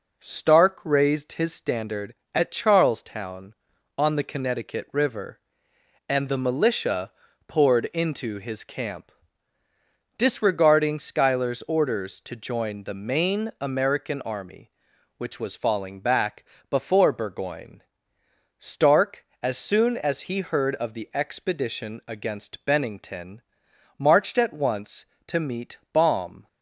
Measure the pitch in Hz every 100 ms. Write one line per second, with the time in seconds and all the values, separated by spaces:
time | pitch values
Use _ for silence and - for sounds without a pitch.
0 | _ _ - - - 156 190 - 160 143
1 | 143 147 - - 165 - - 117 110 104
2 | 104 - _ - 175 - 220 196 143 113
3 | - 110 95 92 95 _ _ _ _ -
4 | 151 151 139 143 131 120 110 - - 143
5 | 147 113 95 - _ _ _ _ _ _
6 | - 139 139 135 127 131 214 226 117 95
7 | 95 _ _ _ - 160 139 123 127 165
8 | 170 143 117 104 107 107 - - 113 87
9 | _ _ _ _ _ _ _ _ _ _
10 | _ - 254 - 208 160 156 156 151 151
11 | - - 135 127 123 120 - 156 143 107
12 | 95 - - 120 - 120 110 104 101 98
13 | 107 143 180 202 220 _ 139 131 135 139
14 | - 143 - 104 92 90 113 _ _ _
15 | _ _ 120 - 107 - 120 104 95 98
16 | 113 127 107 - _ - _ 135 - 190
17 | 175 120 107 92 92 85 - - _ _
18 | _ _ _ _ _ _ - - 147 151
19 | 202 - _ _ 127 127 - 208 233 233
20 | 151 139 - 190 180 151 135 135 117 113
21 | 101 143 147 - - 156 120 - 110 113
22 | - 110 110 104 - - - 147 123 101
23 | - 92 87 104 _ _ _ _ _ _
24 | 139 180 - - 233 151 139 104 104 -
25 | - _ - 170 151 120 120 - _ 156
26 | 165 110 90 90 _ _